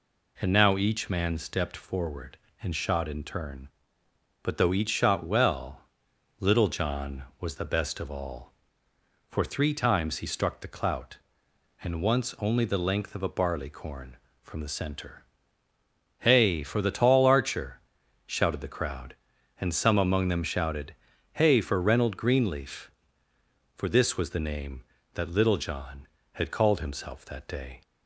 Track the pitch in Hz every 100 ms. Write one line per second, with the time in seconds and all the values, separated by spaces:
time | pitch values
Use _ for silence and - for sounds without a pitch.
0 | _ _ _ - 95 101 104 98 101 110
1 | - 90 85 82 - 92 87 - - 92
2 | 82 71 67 - _ _ 92 82 - 85
3 | 78 76 73 87 73 69 67 _ _ _
4 | _ _ _ _ - 82 90 95 107 -
5 | 113 95 82 110 120 69 64 71 _ _
6 | _ _ _ _ 95 110 101 - 76 71
7 | 71 67 64 _ 87 - 76 82 76 -
8 | 80 71 67 62 - _ _ _ _ _
9 | _ _ _ - 87 - 147 147 123 95
10 | 80 - 85 - 92 - - - 95 69
11 | 67 - _ _ _ _ _ _ 90 85
12 | 95 123 123 - 104 120 110 95 90 101
13 | 101 98 92 - 90 80 71 - 78 67
14 | 65 - _ _ - 80 73 - 78 73
15 | - - _ _ _ _ _ _ _ _
16 | _ _ 117 127 107 82 71 107 95 -
17 | 123 131 131 135 - - 67 - _ _
18 | _ _ - - 90 76 73 - 73 65
19 | 65 - _ _ _ _ 92 85 117 104
20 | 92 95 92 87 85 92 82 78 71 -
21 | _ _ _ - 160 123 95 98 90 120
22 | 120 95 117 131 110 73 69 - - _
23 | _ _ _ _ _ _ _ - 92 123
24 | 120 - 85 85 78 73 71 67 - _
25 | _ - 85 90 110 95 - 69 67 69
26 | - _ _ - 82 - 110 104 78 69
27 | - 67 - 69 - 73 65 65 _ _